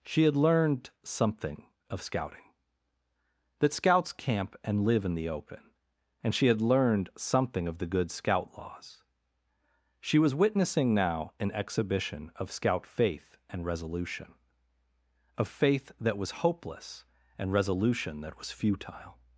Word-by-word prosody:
She 160 - +3
had 155 -2 +5
learned 155 -3 +4
something 105 - -3 0.2
of - - -7
scouting, - - -7 1.1
that 150 0 +4
scouts 180 -1 +4
camp 105 -7 -3
and 105 -1 0
live 110 -1 +3
in 90 - -1
the 80 0 -4
open, 75 -2 -10 0.5
and 110 - 0
she 135 - +4
had 115 -2 +4
learned 115 -5 +4
something 125 -9 0
of 85 -1 -6
the 90 - -4
good 90 0 -1
scout - - -1
laws. - - -16 1.0
She 155 - +2
was 155 -3 +5
witnessing 175 - +3
now 85 -6 0
an 100 -1 -1
exhibition 95 -6 -3
of - - -7
scout - - -1
faith - - -1
and 85 -2 -8
resolution, 85 0 -6 1.0
of - - -1
faith 140 -1 +2
that 115 -3 0
was 95 - -6
hopeless 170 - -3 0.3
and 95 -1 -4
resolution 100 -4 +1
that 80 +1 -12
was - - -7
futile. 100 - -4
105 Hz, 140 wpm, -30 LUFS, 90-140 Hz, 1.1 s, had